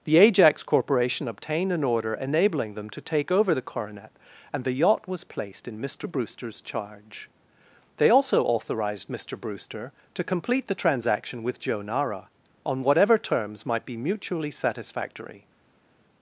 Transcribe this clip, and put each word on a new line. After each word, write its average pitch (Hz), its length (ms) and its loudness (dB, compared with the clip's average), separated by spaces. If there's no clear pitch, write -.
The 151 140 4
Ajax 180 460 8
Corporation 127 640 2
obtained 160 440 -4
an 165 120 0
order 113 320 0
enabling 143 580 0
them 107 160 -8
to - 120 -10
take 147 280 -2
over 196 240 2
the 131 80 0
Coronet, 107 560 -8
and 135 120 -4
the 131 80 -2
yacht 156 360 2
was 180 160 -8
placed - 440 -10
in 110 120 -8
Mister - 280 -8
Brewster's 127 540 -6
charge. 104 680 -10
They 151 120 6
also 226 340 4
authorized 110 680 -2
Mister 120 260 -8
Brewster 107 560 -10
to - 80 -2
complete 240 440 0
the 196 80 -2
transaction 120 680 0
with 120 160 -4
Joe 110 240 -2
Nara 107 460 -4
on 131 180 -2
whatever 190 360 4
terms 107 460 -2
might 117 200 -2
be 120 120 -8
mutually 160 540 -4
satisfactory. 110 920 -6